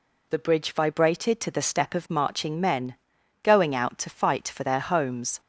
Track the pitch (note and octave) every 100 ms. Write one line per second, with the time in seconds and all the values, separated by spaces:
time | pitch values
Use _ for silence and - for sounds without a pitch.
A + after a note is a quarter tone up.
0 | _ _ _ D#3 E3 D#3+ - - D#3 D3+
1 | D#3+ E3 - A3+ - D3 - - C#3+ F3+
2 | - D#3 C#3+ - D#3 D#3 F#3 C3+ B2+ -
3 | _ _ _ _ - G#3 D#3+ C3 B2 -
4 | - - F3+ C3+ - - C3+ C3 C#3+ F3
5 | C3+ B2 B2 -